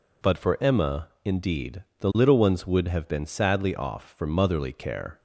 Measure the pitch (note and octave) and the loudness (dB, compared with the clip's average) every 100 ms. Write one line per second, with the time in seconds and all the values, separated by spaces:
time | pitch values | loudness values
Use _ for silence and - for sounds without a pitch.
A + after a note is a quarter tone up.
0 | _ _ G2 F2+ F#2 - C3+ B2 D2 C#2 | _ _ -2 0 0 2 2 2 0 -2
1 | - _ G2+ F#2+ F#2 D#2 B1 F#2+ - _ | -8 _ -4 -2 -2 -4 -6 -12 -18 _
2 | G2 A2 C3 C3 G2+ F2+ F#2 F#2 F2 F2 | -2 4 6 6 4 2 0 0 0 -4
3 | D#2 D2+ D2+ - G2 G2 F#2+ - C2 G#1 | -4 -6 -6 -2 0 0 -2 -4 -6 -8
4 | - _ D2+ E2 G2 E2 C2 - - G1+ | -14 _ -4 0 2 0 -4 -8 -10 -8
5 | G1+ - | -10 -14